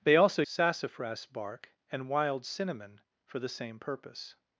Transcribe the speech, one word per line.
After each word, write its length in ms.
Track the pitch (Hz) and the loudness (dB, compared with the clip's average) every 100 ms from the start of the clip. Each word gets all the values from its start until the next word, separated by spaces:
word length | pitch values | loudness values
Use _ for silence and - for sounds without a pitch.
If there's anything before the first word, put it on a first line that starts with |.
They 120 | - | 8
also 260 | 156 196 - | 8 8 4
sassafras 800 | 147 - 170 165 135 - 117 113 | 0 2 0 0 -8 -6 -6 -6
bark 460 | - 117 101 117 - _ _ | -8 -8 -8 -10 -18 _ _
and 200 | 135 131 | -8 -2
wild 340 | 143 147 135 | 0 0 -2
cinnamon 560 | 131 - 190 120 101 104 _ _ | -6 -4 -4 -4 -12 -20 _ _
for 140 | _ 127 | _ -6
the 100 | 123 | -6
same 300 | - 120 113 | -6 -10 -8
purpose. 580 | - 135 - - - - _ | -8 -8 -10 -16 -16 -20 _